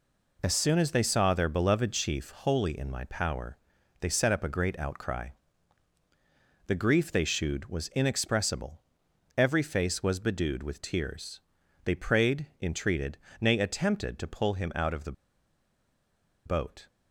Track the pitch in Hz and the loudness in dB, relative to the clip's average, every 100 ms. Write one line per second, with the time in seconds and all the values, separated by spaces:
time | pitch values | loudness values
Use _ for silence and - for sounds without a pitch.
0 | _ _ _ _ 92 - 151 165 160 123 | _ _ _ _ -2 2 2 2 4 2
1 | 113 117 95 92 85 85 90 107 117 - | 2 4 4 4 2 4 4 4 2 -2
2 | - 71 - - - 139 90 69 67 64 | -2 -4 -6 -4 0 2 0 -2 -6 -6
3 | 64 - 85 67 60 - _ _ _ _ | -8 -2 -2 -2 -8 -14 _ _ _ _
4 | 85 - 120 101 78 80 90 - 71 - | -4 2 2 2 0 0 -2 -2 -6 -6
5 | - 62 62 - _ _ _ _ _ _ | -6 -6 -8 -16 _ _ _ _ _ _
6 | _ _ _ _ _ _ - 92 104 160 | _ _ _ _ _ _ -4 0 4 2
7 | 160 98 78 - 76 71 - 85 - 131 | 2 0 0 0 -2 -2 -4 -8 -4 0
8 | 135 123 - 110 - 71 64 - _ _ | 0 0 0 0 0 -4 -8 -16 _ _
9 | _ _ _ - 127 160 147 101 90 - | _ _ _ 2 2 2 0 0 0 0
10 | 98 92 110 92 80 64 71 - - 90 | 0 0 -2 0 -2 -2 -6 -8 -4 -2
11 | 71 - - - _ _ _ _ - 90 | -2 -8 -14 -16 _ _ _ _ -4 -2
12 | - 110 117 139 147 _ 90 78 107 80 | 2 4 4 0 -6 _ -4 -2 -2 0
13 | 69 - - - 113 113 101 - 185 208 | -2 -8 -20 -2 2 2 0 0 -2 0
14 | 64 60 - - 107 98 90 76 80 78 | -4 -6 -10 -2 0 0 -4 -2 -2 -2
15 | 73 71 _ _ _ _ _ _ _ _ | -8 -12 _ _ _ _ _ _ _ _
16 | _ _ _ _ - 87 65 - - _ | _ _ _ _ -4 -2 -2 -12 -20 _
17 | _ | _